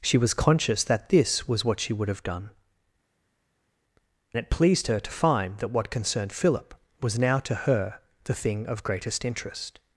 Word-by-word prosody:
She - - +5
was 120 -2 +3
conscious 155 -8 +3
that 115 -2 0
this 180 -6 +4
was 115 -5 0
what 110 -3 0
she 115 - -1
would 105 -1 -3
have 100 -1 -5
done, 90 +3 -7 1.9
it 120 - -4
pleased 175 -2 +4
her 110 -3 +1
to - - -9
find 105 - +1
that - - -4
what 115 -2 -1
concerned 100 -4 -2
Philip - - 0 0.3
was 120 -1 -1
now 130 +2 +3
to - - -4
her 110 -9 0 0.3
the - - -2
thing 110 0 -3
of 110 -4 -6
greatest 110 +6 -3
interest. 120 -2 -7
115 Hz, 175 wpm, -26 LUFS, 105-125 Hz, 1.9 s, She